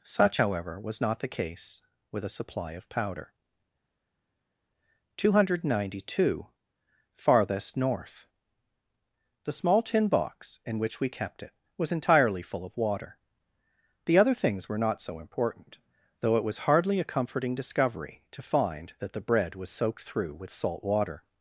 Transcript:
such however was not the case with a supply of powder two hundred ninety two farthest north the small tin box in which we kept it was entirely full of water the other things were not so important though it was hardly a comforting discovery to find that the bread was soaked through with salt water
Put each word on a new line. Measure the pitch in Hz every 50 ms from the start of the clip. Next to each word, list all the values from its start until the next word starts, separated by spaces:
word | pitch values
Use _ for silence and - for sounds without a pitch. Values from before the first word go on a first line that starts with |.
| _
such | - - - 202 202 -
however | - 120 101 95 85 87 87 82 95
was | 110 107 107 -
not | 120 110 107 _
the | -
case | 131 - - 92 82 85 - - - - - _ _ _ _ _ _
with | - 104 101
a | 95
supply | - - - - - 104 87 80
of | 82 87 - _
powder | - 120 107 101 90 85 - _ _ _ _ _ _ _ _ _ _ _ _ _ _ _ _ _ _ _ _ _ _ _ _ _ _ _ _ _ _ _ _ _ _ _ _ _ _
two | - - 214
hundred | 196 208 196 185 180 170 170
ninety | 151 120 104 104 95 98 98 - - - -
two | 185 139 82 76 - _ _ _ _ _ _ _ _ _ _ _ _ _ _
farthest | - - - 131 113 101 - 101 101 - - - 135
north | 131 131 120 90 - - - - - _ _ _ _ _ _ _ _ _ _ _ _ _ _ _ _ _ _ _ _ _ _ _ _
the | 151 143
small | - - 175 185 226
tin | 226 - - 220 220 202
box | 160 101 76 - - _ - - - - _
in | - 113 107
which | 110 110 - -
we | 135 127
kept | - - 107 92 _ -
it | - - _ _ _ _ _ -
was | 170 151
entirely | 175 160 - - 165 151 131 110 98 90
full | 85 - - 90 90
of | 92 _
water | 120 113 107 101 - - - - _ _ _ _ _ _ _ _ _ _ _ _ _ _ _ _ _ _
the | - 165 180
other | 214 262 254
things | - - 131 101 95 - -
were | 107 107
not | 113 110 101 -
so | - - 87 80
important | 80 - - - 120 113 - - - _ - _ _ _ _ _ _ _ _ _
though | - 113 113
it | 113 107
was | 110 104 - - -
hardly | 147 165 170 196 202 190
a | 165
comforting | - - 139 123 - - 131 131 123 127
discovery | 135 131 - - - 135 127 113 92 76 - - _ _ _
to | - -
find | - - - 147 117 90 78 73 82 85 - _
that | 101 98 -
the | 107 104
bread | - 117 110 92 - -
was | 95 92 -
soaked | - - 120 110 - -
through | - - - 117 95 78 73
with | 85 95 92
salt | - - - 92 85 - -
water | 98 104 107 104 90 76 73 _ _ _ _